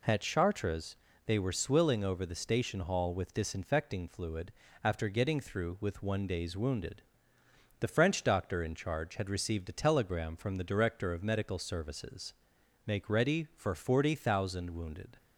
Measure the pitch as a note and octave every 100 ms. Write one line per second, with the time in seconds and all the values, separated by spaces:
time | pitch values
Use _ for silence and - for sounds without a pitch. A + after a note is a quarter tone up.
0 | - G#2+ - D#3 F#3+ G3+ F#2 D#2+ - -
1 | _ _ - A2 F#2 F2 - C#3+ E3 A2+
2 | G2 F2+ F2+ - - A#2 - G2+ F2 F#2
3 | F2 F2+ F2 - G#2 G2 - D3 - G2
4 | E2+ - E2+ D#2+ F#2+ - - - A2 G#2
5 | A2 G#2 C3 D3+ - G2+ E2+ F#2 G#2 -
6 | G2 G2 G2 E2+ E2+ F#2 B2 B2 - -
7 | _ _ _ _ _ - _ _ - -
8 | F3+ - - F#2+ - F2+ D#2+ E2 - D#2+
9 | E2 - G2 G2 - G#2+ F#2 - D3+ D#3
10 | G2 F2 D#2+ E2 G#2 F#2+ F2+ G2+ A2+ -
11 | F#2+ E2+ G#2 A2 G#2 F#2 - F2 D2+ D2+
12 | - - - _ _ _ _ _ - G2+
13 | - G#2+ B2 D#3+ D3+ - - E2+ - C3
14 | D3 D3+ A#2 G2+ F#2+ F2+ F2 E2+ E2 D#2
15 | - - _